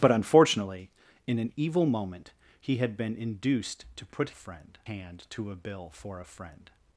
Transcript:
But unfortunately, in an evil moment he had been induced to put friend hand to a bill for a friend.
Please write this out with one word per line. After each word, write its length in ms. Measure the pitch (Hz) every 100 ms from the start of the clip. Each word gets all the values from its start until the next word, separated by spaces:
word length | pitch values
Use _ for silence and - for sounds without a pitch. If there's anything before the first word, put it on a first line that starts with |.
But 100 | 131
unfortunately, 760 | 113 101 160 156 110 98 92 95 _ - _ -
in 100 | 117
an 160 | 117
evil 300 | - 160 170
moment 460 | 160 110 95 87 - _ _ _
he 180 | - 123
had 200 | 123 101
been 180 | 110
induced 720 | 113 117 101 131 131 - - - -
to 80 |
put 260 | - - 147
friend 460 | - - 82 - -
hand 440 | - 101 90 87 -
to 220 | - 104
a 40 |
bill 360 | 92 104 98 85
for 260 | - 104 92
a 60 |
friend. 460 | 90 - 87 - - _ _